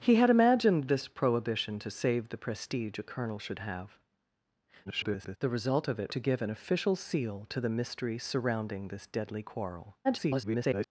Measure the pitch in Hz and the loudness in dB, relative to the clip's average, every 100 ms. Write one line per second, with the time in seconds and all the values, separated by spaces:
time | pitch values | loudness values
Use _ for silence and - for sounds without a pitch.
0 | - 226 247 233 233 254 226 170 135 139 | 6 6 8 8 8 6 6 4 2 0
1 | - - 131 117 113 110 - 104 104 - | 0 0 2 2 0 -2 -2 -6 -6 0
2 | 131 120 110 113 - 104 - 131 110 101 | 0 0 -2 -8 -6 -6 -4 -4 -4 -6
3 | - - 117 104 - 98 107 92 101 _ | -8 -6 -6 -6 -8 -8 -6 -8 -10 _
4 | _ _ _ _ _ _ _ - 98 - | _ _ _ _ _ _ _ -16 -10 -6
5 | - 98 - 95 135 117 117 139 - 110 | -4 -4 -6 -4 -2 0 2 0 0 -4
6 | 98 135 135 127 107 110 - 180 208 190 | -4 -2 0 0 -2 -6 -2 0 0 -2
7 | - 151 117 101 107 - 117 113 123 - | -2 -2 -2 -6 -8 -2 0 0 -2 -4
8 | 123 113 - 135 120 113 107 98 98 98 | -4 -4 -2 0 0 0 -2 -6 -8 -10
9 | - 110 107 107 107 - 95 87 104 _ | -6 -6 -4 -8 -8 -6 -6 -6 -14 _
10 | 269 247 165 135 104 113 135 123 - | -2 0 0 0 0 0 0 0 -2